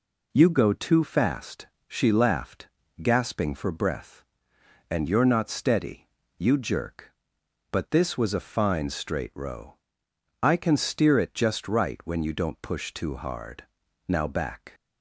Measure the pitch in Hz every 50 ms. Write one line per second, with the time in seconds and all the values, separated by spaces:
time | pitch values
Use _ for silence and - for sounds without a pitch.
0 | _ _ _ _ _ _ _ 123 160 180 160 139 113 104 101 _ - - 165 165
1 | 156 - - 151 123 87 65 53 - - - - - _ _ _ _ _ - -
2 | - 117 104 107 120 117 87 65 55 - - _ - _ _ _ _ _ _ -
3 | 80 120 117 123 117 - - - 87 73 69 - - 98 82 78 104 92 69 55
4 | - - - - _ _ _ _ _ _ _ _ _ _ _ _ _ _ 87 82
5 | 78 73 92 117 127 127 123 113 107 - - - - 131 117 98 - 62 - -
6 | _ _ _ _ _ _ _ _ 87 113 143 143 117 - 107 73 55 - _ -
7 | - _ _ _ _ _ _ _ _ _ _ _ _ _ - 98 87 _ - 160
8 | 180 - - - 117 98 101 90 - - - 113 107 101 92 80 73 71 - -
9 | - - 82 71 62 57 _ 71 69 67 62 57 57 - _ _ _ _ _ _
10 | _ _ _ _ _ _ _ _ - 131 131 - - 170 151 135 - - - -
11 | 151 151 143 117 87 - _ - 117 110 107 - - - 104 113 98 73 57 -
12 | - 82 85 85 78 78 76 - 90 78 - _ - - 90 - - - _ -
13 | 87 76 67 64 - 67 62 57 55 55 60 - - _ _ _ _ _ _ _
14 | _ - 90 80 76 71 67 87 78 60 - - _ - - _ _ _ _ _